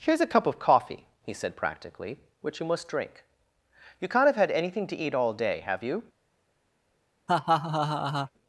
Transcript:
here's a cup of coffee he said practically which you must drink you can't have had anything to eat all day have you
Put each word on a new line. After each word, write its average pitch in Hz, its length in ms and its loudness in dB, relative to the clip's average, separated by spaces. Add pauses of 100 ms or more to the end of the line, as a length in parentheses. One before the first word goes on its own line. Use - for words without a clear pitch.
here's 320 200 2
a 330 40 4
cup - 220 2
of 139 100 -2
coffee - 480 4 (160)
he 110 120 -12
said 90 220 -8
practically 92 600 -8 (240)
which 151 180 -8
you 165 60 -6
must 165 220 -4
drink - 360 -8 (760)
you 185 80 -6
can't 247 180 4
have 285 100 6
had 190 140 4
anything 180 380 -2
to 175 80 -8
eat 143 180 -4
all 123 180 0
day 104 280 -2
have 95 240 -6
you 160 200 -4 (2500)